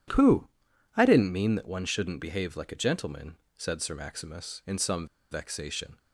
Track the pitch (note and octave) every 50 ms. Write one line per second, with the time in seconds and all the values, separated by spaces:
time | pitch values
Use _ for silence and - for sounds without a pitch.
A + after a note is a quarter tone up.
0 | _ - - - C#4 C4 C#3+ E2+ - _ _ _ _ _ _ _ _ _ _ -
1 | A#3+ B3+ A3 C3+ G2+ F#2 F2+ F#2 G2+ A2 A2 G2+ - - F#2 F#2 F#2 - - -
2 | F#2 F2 F2 C#2 D2+ E2 E2 G2 F#2 F2 D#2+ D#2+ D2+ - - - - A#2+ E3+ -
3 | - E2+ D2 C#2 C#2+ E2 - _ _ _ _ _ - - E2 D#2 - - D#2+ D2
4 | D2 C#2+ - - - D#2+ D#2 E2+ - - - - _ - G2 F#2+ - - F#2+ E2+
5 | E2 D2+ _ _ _ _ - D2+ - - - - D2 D2 - - - - - _
6 | _ _